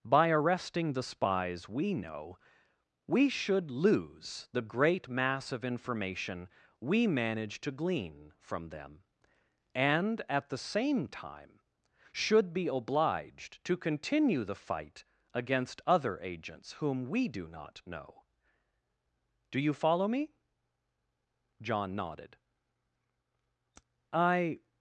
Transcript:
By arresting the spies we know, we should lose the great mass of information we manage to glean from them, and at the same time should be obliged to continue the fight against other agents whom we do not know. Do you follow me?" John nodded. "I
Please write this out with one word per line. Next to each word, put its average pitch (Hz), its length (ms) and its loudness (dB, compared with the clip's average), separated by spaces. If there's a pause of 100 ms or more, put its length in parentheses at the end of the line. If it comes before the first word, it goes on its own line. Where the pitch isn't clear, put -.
By 147 260 6
arresting 165 640 2
the 127 100 0
spies 92 640 0
we 160 240 -2
know, 80 440 -6 (680)
we 254 240 4
should 190 400 0
lose 120 800 0
the 123 120 0
great 123 440 2
mass 131 440 -2
of 123 120 -4
information 101 880 -4 (300)
we 220 300 2
manage 113 520 0
to 147 120 -4
glean 101 680 -6
from 82 300 -8
them, 76 340 -10 (720)
and 160 540 2
at 139 220 -2
the 135 60 -4
same 226 520 0
time 73 500 -14 (540)
should 208 400 4
be 170 160 -2
obliged 123 960 -2
to 175 120 2
continue 165 680 2
the 95 100 -2
fight 78 480 -8 (320)
against 123 520 0
other 139 340 2
agents 85 520 -10
whom 131 340 -2
we 226 200 0
do 101 200 -6
not 80 400 -14
know. 82 360 -12 (1300)
Do 127 100 -2
you 147 140 2
follow 170 340 2
me?" 269 260 -2 (1300)
John 101 360 -2
nodded. 87 420 -8 (1800)
"I 175 460 2 (220)